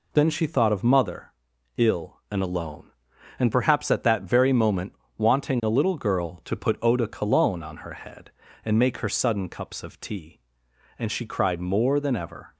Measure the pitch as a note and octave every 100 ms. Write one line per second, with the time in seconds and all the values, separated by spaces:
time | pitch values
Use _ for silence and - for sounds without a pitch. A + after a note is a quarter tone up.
0 | _ - D#3 - D#3+ - A2+ G2 A#2+ C3+
1 | G2 E2 - _ _ _ _ - A#2 F2+
2 | D#2+ _ _ G#2 F#2 F2+ E2 D2+ - _
3 | _ _ - - B2 B2 A2+ D3 - A#2
4 | A#2 A2 F#2 B2 C3 B2+ A2 F#2+ F#2+ _
5 | _ - A2 C3+ - B2+ A2 A#2 F3+ E3
6 | G#2 F#2 E2+ F2 - A#2 - G#2+ A#2 B2
7 | A2+ - G#2 C3+ C#3+ F2+ D#2+ D#2+ F2 D2+
8 | - - - _ - - A2+ A2 B2+ B2+
9 | G#2 - B2 G#2 F#2 - F#2+ - G2+ -
10 | - G#2 D#2+ _ _ _ _ _ _ -
11 | A2 - A2+ - G2+ F2 F2+ G2 B2 C#3+
12 | C#3+ A2+ E2 - -